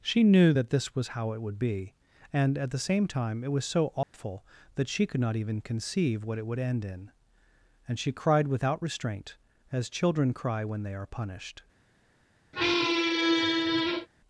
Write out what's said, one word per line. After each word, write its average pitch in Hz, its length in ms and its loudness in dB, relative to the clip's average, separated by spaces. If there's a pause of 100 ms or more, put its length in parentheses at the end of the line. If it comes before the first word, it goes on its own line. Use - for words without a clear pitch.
She - 220 2
knew 185 300 10
that 135 200 2
this - 240 0
was 127 140 -2
how 113 240 -6
it 113 100 -8
would 101 160 -6
be, 101 360 -2 (380)
and 139 240 2
at 139 140 -4
the 135 80 -4
same 196 280 0
time 117 360 -2
it 139 100 -4
was 139 120 0
so 160 320 0
awful 101 480 -8 (320)
that 135 120 -2
she 208 180 0
could 135 140 -2
not 113 160 0
even 107 240 -4
conceive 113 640 -2
what 110 140 -6
it 110 80 -8
would 120 140 -4
end 123 240 -2
in. 95 260 -10 (800)
And 120 100 -4
she 139 140 -2
cried 151 360 2
without 135 340 -2
restraint, 110 540 -6 (360)
as 123 160 -2
children 156 440 2
cry 110 320 -4
when 107 180 -6
they 98 120 -6
are 98 120 -8
punished. - 560 -10 (2750)